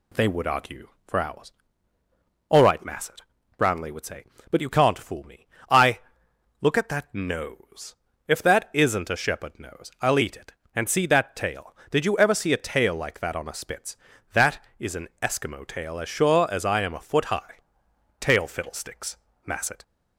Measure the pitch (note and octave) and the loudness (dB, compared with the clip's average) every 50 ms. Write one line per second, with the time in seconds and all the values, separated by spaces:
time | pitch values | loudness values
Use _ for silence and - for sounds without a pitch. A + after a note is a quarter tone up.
0 | _ _ - - A2 G#2+ F2 F2 D#2+ D#2+ C#2+ C#2+ - - D2 B1+ B1+ _ _ _ | _ _ -2 0 0 0 0 -2 -4 -4 -4 -4 -6 -10 -16 -16 -18 _ _ _
1 | _ _ - F#2+ E2 D2 - - - - _ _ _ _ _ _ _ _ _ _ | _ _ -2 -2 -2 -4 -8 -16 -20 -20 _ _ _ _ _ _ _ _ _ _
2 | _ _ _ _ _ _ _ _ _ _ D#3 D3+ C3 G2+ D#2+ - - - - - | _ _ _ _ _ _ _ _ _ _ 8 8 8 8 6 4 -6 -12 -12 -12
3 | - - _ - - _ _ _ _ _ _ _ A2 F#2+ F2+ E2 D#2+ D#2 D2 D#2+ | -14 -14 _ -20 -20 _ _ _ _ _ _ _ 2 2 2 0 -6 -10 -10 -12
4 | - - - - - _ _ - _ - - E3 D3 C3+ - D#3 D3 A#2+ F#2+ - | -14 -14 -16 -16 -18 _ _ -20 _ -2 -2 -2 -2 0 4 4 4 4 4 0
5 | - - F#2 D2 C#2 - - - _ _ _ - - _ C3+ C3 B2+ B2+ A#2 - | -10 -10 -10 -10 -10 -16 -20 -20 _ _ _ -20 -2 _ 6 6 8 6 4 -2
6 | _ _ _ _ _ _ _ _ _ _ _ _ - D3+ - A#3 A3 - D3 C#3+ | _ _ _ _ _ _ _ _ _ _ _ _ 0 2 2 2 -2 -2 -8 -8
7 | - _ - G2 F#2+ F2+ F2 E2 D2+ C#2 B1+ _ - _ - - - - _ _ | -8 _ -6 -6 -4 -4 -4 -6 -6 -10 -12 _ -20 _ -20 -18 -18 -18 _ _
8 | _ _ _ _ _ - D#3 - - F3+ F#3 A3 - - - D3 D3+ C3 G#2+ G2 | _ _ _ _ _ -2 -2 2 4 4 4 4 2 0 2 2 2 2 2 -4
9 | E2+ - F2+ - - - E2+ - - - _ - - - - - - - _ _ | -4 -4 -6 -4 -2 -4 -4 -4 -8 -16 _ -18 -20 -20 -20 -20 -20 -20 _ _
10 | - B2+ C#3 C#3 B2 F2+ - - - - _ _ _ _ _ A2+ A2+ - - F#3+ | 0 2 2 2 0 -2 -4 -14 -20 -20 _ _ _ _ _ -6 -4 -2 -2 -2
11 | F#3 D#3 D3 C#3 - - _ - - F2+ C#2 C2+ C#2+ - _ _ - _ - D3 | 2 4 2 2 2 0 _ -8 -8 -8 -8 -10 -18 -20 _ _ -14 _ -4 -2
12 | D3 G3+ G3+ F#3+ G#3 G#3+ G#3+ - - E3+ C#3 - - - - C#3 B2 G2 E2+ D#2+ | 0 0 2 4 4 2 2 -2 0 -2 -2 -2 -4 -4 0 0 0 2 0 -4
13 | D#2 D2 - - - E2+ D#2+ D#2+ D2+ D#2 - - - - - - _ - - _ | -8 -10 -8 -6 -6 -6 -6 -6 -8 -10 -12 -14 -12 -12 -14 -14 _ -18 -18 _
14 | _ - - _ _ _ - A2+ B2+ D3 - - _ _ _ _ - G2+ E2+ F2 | _ -20 -20 _ _ _ 2 2 2 2 2 -4 _ _ _ _ -10 -8 -8 -8
15 | E2+ - _ _ - - - - - D2+ D2 C#2 C#2 - - F2+ D#2+ D#2+ E2 E2+ | -10 -12 _ _ -6 -6 -6 -6 -8 -10 -12 -12 -14 -12 -12 -10 -10 -8 -8 -10
16 | E2+ - - - D3+ D3 D#3 E3+ F3 - G2+ F#2 F2+ G2+ G2+ G#2+ G2+ F2+ D#2+ C#2+ | -10 -10 -2 2 2 4 4 4 2 0 -4 -4 -2 0 0 0 -2 -4 -6 -10
17 | - _ - D3+ - - G#2 E2 - - - _ _ _ _ _ _ _ _ _ | -10 _ -2 -2 0 0 -6 -6 -6 -12 -20 _ _ _ _ _ _ _ _ _
18 | _ _ _ _ - C#3+ B2+ G2+ E2 - - - - - - - - - - _ | _ _ _ _ 0 2 2 2 2 -2 -8 -10 -10 -8 -10 -12 -12 -12 -14 _
19 | - - - _ _ _ _ _ _ - D#2+ - - - - _ - _ _ _ | -12 -12 -12 _ _ _ _ _ _ -10 -8 -6 -8 -10 -10 _ -20 _ _ _
20 | _ _ _ | _ _ _